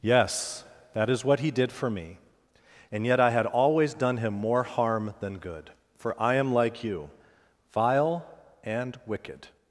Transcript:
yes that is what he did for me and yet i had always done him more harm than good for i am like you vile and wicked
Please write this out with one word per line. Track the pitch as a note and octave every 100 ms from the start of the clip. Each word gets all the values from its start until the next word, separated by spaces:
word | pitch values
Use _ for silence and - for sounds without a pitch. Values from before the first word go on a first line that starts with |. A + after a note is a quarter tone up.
yes | G#2+ B2 G2 - - - - - -
that | A2 A2
is | B2
what | B2 C#3
he | D3+
did | B2+ B2+
for | - B2+
me | G2+ E2 F#2 _ _ _ _ _ - -
and | G#2+
yet | A#2 B2+
i | B2
had | A#2
always | A2 A#2+ C#3 D#3 D3+
done | - B2+ A#2+
him | A2+
more | G2+ G#2+ B2
harm | B2 - A#2 A2 G#2+ -
than | G2 F#2+
good | F2+ D#2+ - - _
for | _ A#2 -
i | A2+
am | C3 C3+
like | A#2+ A#2 A#2
you | A2+ F2+ D2 - _ _ _ _ _
vile | G#2+ A#2 C3+ D#3 E3+ - - - _
and | A2 A2+ B2+ A#2
wicked | A2 G#2 - C2 - _ _